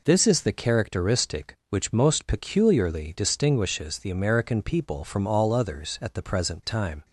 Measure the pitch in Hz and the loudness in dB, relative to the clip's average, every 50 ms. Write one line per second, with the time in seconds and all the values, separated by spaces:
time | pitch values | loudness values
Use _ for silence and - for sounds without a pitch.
0 | _ - 170 190 - - 175 - - 110 98 - - 120 117 113 101 - - 92 | _ 4 4 6 6 4 4 4 2 -2 -4 0 0 2 2 2 2 0 -2 0
1 | 87 98 123 123 - - - 76 - - - _ _ _ - 98 - - - 110 | 2 2 2 0 0 -4 -6 -10 -10 -12 -20 _ _ _ -2 -2 -2 0 2 4
2 | 131 156 147 - - - 113 - - - - 190 220 226 190 123 92 85 80 78 | 4 4 2 0 -2 -4 -4 -4 -4 -2 0 4 4 6 4 4 2 0 -2 -4
3 | 76 80 85 - 104 - - - 143 151 143 120 95 - - - 85 78 - - | -8 -10 -6 -4 -2 -2 0 0 2 2 2 2 0 -2 -4 -8 -8 -10 -12 -8
4 | - 101 90 95 98 107 113 117 113 - 120 107 - - 165 170 151 - 82 71 | -6 -6 -4 -2 0 2 2 0 0 0 -2 -2 -2 -2 -2 -4 -2 -4 -8 -8
5 | 69 - - 104 98 101 107 107 110 110 113 123 120 92 85 73 76 - - - | -8 -4 -2 -2 0 2 2 2 2 2 2 0 0 -2 -4 -8 -10 -10 -10 -8
6 | - 110 _ 92 - - - 92 87 - 85 85 _ - - 113 104 87 78 76 | -8 -8 _ -8 -6 -2 -2 -2 -2 -2 -6 -8 _ -6 -4 -4 -4 -4 -6 -10
7 | - _ | -14 _